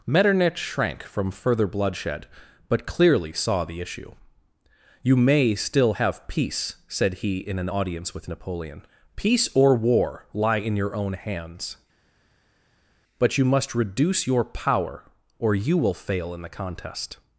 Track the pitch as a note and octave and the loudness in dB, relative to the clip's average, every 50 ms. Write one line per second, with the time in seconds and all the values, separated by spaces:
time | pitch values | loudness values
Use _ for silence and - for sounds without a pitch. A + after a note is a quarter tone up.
0 | _ - C3+ F3 G3+ G#3 G3 F#3 F3+ E3+ F3 - - - - - A#2+ F2+ C2+ - | _ 2 2 4 4 4 4 4 2 2 0 -2 -10 -6 -2 -2 -2 -2 -4 -8
1 | - - - G#2+ F#2+ F#2+ F#2 - - B2+ A#2+ A2 G#2+ F#2 G2+ G2+ G2+ G2 F#2 - | -16 -6 -4 -2 -2 -2 -4 -2 0 0 2 2 2 0 0 -2 -2 -2 -2 -4
2 | - E2+ D2 D2+ - - - - - - _ _ _ _ A#2 A2+ - - - - | -6 -6 -6 -6 -10 -16 -20 -20 -20 -20 _ _ _ _ -2 -2 -2 -6 2 4
3 | F3 F3 D3 G2+ E2+ D#2 D#2+ - - A#2 G#2 F2+ E2 E2 - F2 F2+ - - - | 4 6 6 4 0 -4 -6 -4 -2 0 0 0 -2 -4 -6 -8 -8 -8 -10 -12
4 | - - - - - - _ _ _ _ _ _ _ _ _ _ _ _ _ _ | -14 -16 -18 -20 -20 -20 _ _ _ _ _ _ _ _ _ _ _ _ _ _
5 | - B2+ C3 B2+ B2 C3 D3 D3+ C3+ A#2 G#2 - - - - C#3 B2+ A2+ G2 - | 2 4 4 6 6 4 4 4 4 2 2 0 -4 0 2 4 4 4 2 2
6 | A#2+ G2 E2+ - - - - - B2 - - - - - - _ _ _ - - | 0 0 0 -4 -12 -6 -2 -2 -2 -2 -4 -6 -8 -8 -12 _ _ _ -2 0
7 | A2+ G2 F2+ - - G2+ F#2+ F#2 - - F#2+ F#2+ F2+ F#2 G2 G2+ G2 F#2+ E2+ E2 | 0 0 0 -2 -4 -4 -4 -4 -6 -6 -6 -4 -4 -2 -2 -2 -2 -4 -4 -8
8 | F#2 - - G2+ - - E2 - - F#2+ F2+ E2+ E2 D2+ D2 E2 - _ _ _ | -10 -10 -10 -10 -10 -10 -12 -10 -8 -8 -8 -6 -8 -10 -12 -16 -18 _ _ _
9 | _ _ _ - - G#3+ B3 A#3 - - - C3+ C3+ C#3 C3 A#2 A2 A#2+ B2 G#2+ | _ _ _ -2 0 2 2 2 0 2 4 6 6 6 6 4 4 4 4 4
10 | F2 D2 D2 - - _ - G#2+ G#2+ A2 A2 G#2+ G2+ A2 G#2 G2+ G2 G2+ A#2+ G#2+ | 2 0 -4 -12 -18 _ -4 0 0 2 2 0 0 0 0 0 0 -2 -2 -4
11 | G2+ G2 F#2+ - - G#2+ G2+ E2+ E2 E2 E2+ - - - - _ _ _ _ _ | -4 -4 -4 -6 -6 -6 -6 -6 -8 -10 -12 -12 -14 -14 -14 _ _ _ _ _
12 | _ _ _ _ _ _ _ _ _ _ _ _ _ _ _ _ _ _ _ _ | _ _ _ _ _ _ _ _ _ _ _ _ _ _ _ _ _ _ _ _
13 | _ _ _ _ B2 A#2+ - - C3+ B2+ C3+ C3+ - - - A#2+ A#2 G2 F#2+ - | _ _ _ _ 0 2 2 2 2 2 2 0 0 -2 -2 -2 -2 -2 0 0
14 | C#3+ F3+ F#3+ - - C3 B2+ B2 A2+ - - - - C#3 B2+ G2+ F2 - - - | 0 0 0 -2 -2 0 0 0 0 -2 -8 -4 0 0 0 2 0 -2 -8 -12
15 | _ - _ _ _ _ _ _ A#2 A2 G#2 G2+ G2+ C#3 F3+ F3 B2+ G2+ F2+ - | _ -20 _ _ _ _ _ _ 0 2 2 2 2 0 2 2 2 0 0 -2
16 | - - G2 F#2 E2+ F2 F2 E2+ E2+ E2+ - - G2 F#2 E2+ - - E2+ E2+ - | -4 -4 -4 -4 -4 -6 -8 -10 -12 -12 -10 -8 -8 -8 -8 -8 -10 -12 -10 -10
17 | - - - _ _ _ _ | -12 -12 -14 _ _ _ _